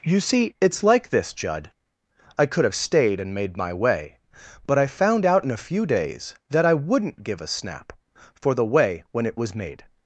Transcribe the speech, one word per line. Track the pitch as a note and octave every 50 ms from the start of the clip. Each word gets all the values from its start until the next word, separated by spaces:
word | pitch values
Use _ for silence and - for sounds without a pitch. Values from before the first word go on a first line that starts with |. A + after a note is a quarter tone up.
| -
You | D#3 F3+ G3+
see | - - C4+ B3 A#3 G#3+ - _
it's | F#3+ F#3+ F#3 -
like | G3+ G#3 A#3+ B3 - -
this, | - G#2+ F2 -
Jud: | - - - F2+ D#2 D#2 D2+ - _ _ _ _ _ _ _ _ _ _ _ - _
I | - D3
could | C#3+ - E3+ C#3
have | G#2 -
stayed | - - - F3+ D#3+ B2+ G#2+ G2 F#2
and | F#2+ F#2+ G2
made | G2 G2+ F#2+ F2+
my | F#2+ F2+ F2
way; | F2 F2+ A2 B2 G#2 D#2 D2+ C#2 _ _ _ _ _ - - - - - -
but | - C#3 C#3
I | C#3
found | C3+ - - F#3 G#3 A3+ A3+ F#3
out | F3+ F3+ F#3+ -
in | C3
a | A#2
few | - - - E3 G#3 A3+
days | D#3+ B2 F#2+ D#2 C#2+ A#1+ B1 - - - _ _ _
that | C3+ D#3+ E3
I | E3+ E3
wouldn't | D3 C#3+ E3 B3 C#4 G#3 D#3+ - - G2+
give | A#2 G2+ E2
a | D#2+
snap | - - - - F#2+ D#2+ - - - - _ _ _ _ - - - _
for | _ - C#3+ B2+
the | B2 A#2
way | G#2+ B2 D#3 C3 G2+ F2 E2 - _
when | - A#2 A#2
it | A2 -
was | A2+ A#2 A2 F#2+
made. | G#2+ G2 D#2 C#2+ - - _ _ _ _